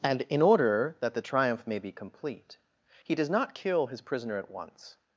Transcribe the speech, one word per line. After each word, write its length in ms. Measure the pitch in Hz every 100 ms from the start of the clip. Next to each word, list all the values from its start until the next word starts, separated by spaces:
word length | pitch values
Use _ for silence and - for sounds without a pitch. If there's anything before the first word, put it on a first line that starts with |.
And, 200 | 139 131
in 180 | - 147
order 540 | 170 220 120 104 143 165
that 140 | 117
the 80 | 117
triumph 480 | - 131 127 113 -
may 100 | 104
be 140 | 98
complete, 680 | - 98 - 151 107 _ - _ _ _ -
he 120 | - 151
does 140 | 147
not 260 | 202 - -
kill 320 | 196 175 127
his 140 | 127
prisoner 360 | - 131 117 101
at 120 | -
once. 480 | 92 82 - - - _